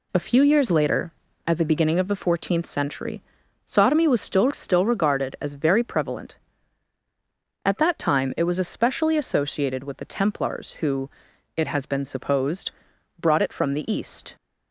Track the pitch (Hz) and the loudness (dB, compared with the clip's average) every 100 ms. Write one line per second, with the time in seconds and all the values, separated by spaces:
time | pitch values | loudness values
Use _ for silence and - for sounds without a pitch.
0 | _ 175 - 247 285 302 247 160 147 127 | _ -4 2 4 6 4 4 2 2 0
1 | 170 _ _ _ - 165 156 156 156 170 | -2 _ _ _ -4 0 2 2 2 0
2 | 185 202 185 170 - 170 165 - 143 - | 0 -2 -2 -2 0 -2 -2 -4 -4 -6
3 | - - _ _ _ _ _ - 214 302 | -8 -8 _ _ _ _ _ 4 4 4
4 | 330 247 - 190 247 - - 180 202 226 | 4 2 2 2 2 0 0 2 2 2
5 | 151 139 135 - 143 143 156 208 240 160 | 2 0 -2 -4 -8 0 2 2 0 -2
6 | 143 123 - - _ _ _ _ _ _ | -2 -6 -10 -18 _ _ _ _ _ _
7 | _ _ _ _ _ _ - 196 330 - | _ _ _ _ _ _ -2 2 0 0
8 | - 139 135 - 170 180 180 - - - | 0 0 0 0 0 0 -2 0 -2 0
9 | 311 311 - 151 143 - 139 127 135 139 | 0 0 0 0 -2 -2 -2 -2 -8 -10
10 | - - 202 - 131 - - - 151 135 | -10 -2 -2 0 -4 -4 -12 -4 -2 -2
11 | 135 _ _ _ _ - 147 147 - 139 | -6 _ _ _ _ -4 -2 -2 -2 -4
12 | 139 127 - 139 135 185 - _ _ _ | -4 -6 0 0 0 -4 -10 _ _ _
13 | _ _ - 156 - - 143 139 - 175 | _ _ 2 2 0 -2 -2 -2 -2 -4
14 | - - - - _ _ _ | -4 -10 -12 -18 _ _ _